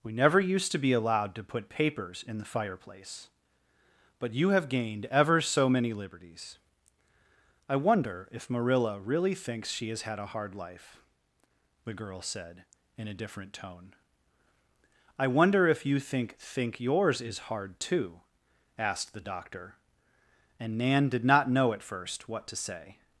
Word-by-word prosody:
We 110 Hz, -, -10 dB
never 150 Hz, +11 st, +7 dB
used 190 Hz, 0 st, +1 dB
to -, -, 0 dB
be 135 Hz, -2 st, +3 dB
allowed 110 Hz, -4 st, +1 dB
to 110 Hz, -, -9 dB
put 110 Hz, +1 st, -8 dB
papers 150 Hz, -, -2 dB
in 110 Hz, -2 st, -8 dB
the 105 Hz, -, -10 dB
fireplace, 95 Hz, -2 st, -8 dB, 0.9 s
but 120 Hz, -2 st, -5 dB
you 160 Hz, +10 st, +3 dB
have 190 Hz, -7 st, +3 dB
gained 110 Hz, -5 st, -3 dB
ever 155 Hz, +4 st, +6 dB
so 140 Hz, -3 st, +3 dB
many 120 Hz, -3 st, +2 dB
liberties. 90 Hz, -5 st, -13 dB, 1.1 s
I 135 Hz, -, +1 dB
wonder 135 Hz, -, +2 dB
if 115 Hz, 0 st, -12 dB
Marilla 120 Hz, -3 st, +1 dB
really 165 Hz, -, 0 dB
thinks 120 Hz, -, -6 dB
she 115 Hz, -, -4 dB
has 110 Hz, 0 st, -5 dB
had 110 Hz, -1 st, -7 dB
a 100 Hz, -, -7 dB
hard 105 Hz, -1 st, -8 dB
life?" 90 Hz, -2 st, -15 dB, 0.8 s
the 115 Hz, -, -8 dB
girl 95 Hz, -3 st, -11 dB
said, 85 Hz, +2 st, -8 dB, 0.3 s
in 110 Hz, -, -9 dB
a 105 Hz, -, -9 dB
different 100 Hz, -1 st, -11 dB
tone. 95 Hz, -1 st, -15 dB, 1.3 s
"I 135 Hz, -, +3 dB
wonder 175 Hz, +7 st, +6 dB
if 155 Hz, -, +2 dB
you 140 Hz, 0 st, +2 dB
think 130 Hz, -5 st, -4 dB
think 120 Hz, -4 st, -5 dB
yours 130 Hz, +1 st, +2 dB
is 115 Hz, -1 st, -9 dB
hard 100 Hz, -4 st, -7 dB
too?" 90 Hz, -, -2 dB, 0.6 s
asked -, -, -2 dB
the -, -, -12 dB
doctor. -, -, -11 dB, 0.8 s
And 110 Hz, 0 st, -5 dB
Nan 135 Hz, +3 st, +4 dB
did 125 Hz, -2 st, -2 dB
not 140 Hz, +2 st, +7 dB
know 130 Hz, -2 st, +4 dB
at 105 Hz, -, -10 dB
first -, -, -8 dB
what -, -, -8 dB
to -, -, -10 dB
say. -, -, -7 dB
115 Hz, 160 wpm, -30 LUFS, 100-140 Hz, 1.3 s, never